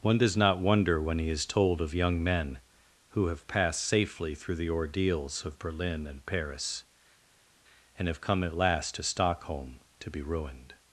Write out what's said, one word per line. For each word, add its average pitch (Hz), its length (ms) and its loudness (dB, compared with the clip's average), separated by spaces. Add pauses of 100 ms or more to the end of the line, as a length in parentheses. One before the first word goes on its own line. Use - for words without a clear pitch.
One 110 160 4
does 107 180 4
not 101 240 6
wonder 92 400 4
when 80 200 0
he 80 100 0
is 78 160 -2
told 92 340 4
of 80 140 -2
young 87 300 2
men 82 360 0 (500)
who 101 180 0
have 82 180 -6
passed 87 380 0
safely 90 500 0
through 87 220 -6
the 82 140 -4
ordeals 82 760 -2
of 87 140 -10
Berlin 82 480 -4
and 67 180 -14
Paris, 76 600 -6 (1120)
and 90 120 -2
have 80 120 -4
come 95 220 0
at 82 140 -4
last 87 400 0
to - 80 -10
Stockholm 73 760 -4 (180)
to - 100 -12
be 76 140 -8
ruined. 71 520 -8 (180)